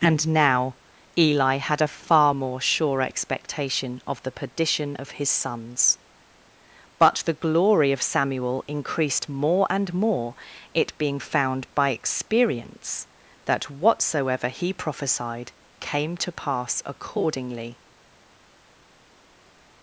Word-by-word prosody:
And 160 -2 +4
now 130 -5 +3 0.4
Eli 145 -5 +5
had 150 +2 -1
a 155 - +4
far 150 -1 +4
more 130 -2 -4
sure 140 -4 +2
expectation 130 -1 -3
of 140 -3 -5
the 130 - -6
perdition 145 +2 -2
of 140 0 -11
his 145 -1 -3
sons; 120 -2 +3 1.0
but - - +6
the 165 - 0
glory 160 -1 +4
of 135 - -3
Samuel 130 -1 0
increased 150 0 -1
more 150 +7 +2
and 195 -2 -1
more, 180 - -1 0.4
it - - 0
being 140 -2 -1
found 130 -3 -1
by 140 -1 +3
experience 175 - -1 0.4
that - - -1
whatsoever 140 - +1
he 175 +8 -3
prophesied 125 -7 -3 0.3
came 150 +4 -3
to 175 0 -3
pass 125 -6 -3
accordingly. 125 -5 -5
140 Hz, 110 wpm, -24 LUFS, 130-155 Hz, 1.0 s, but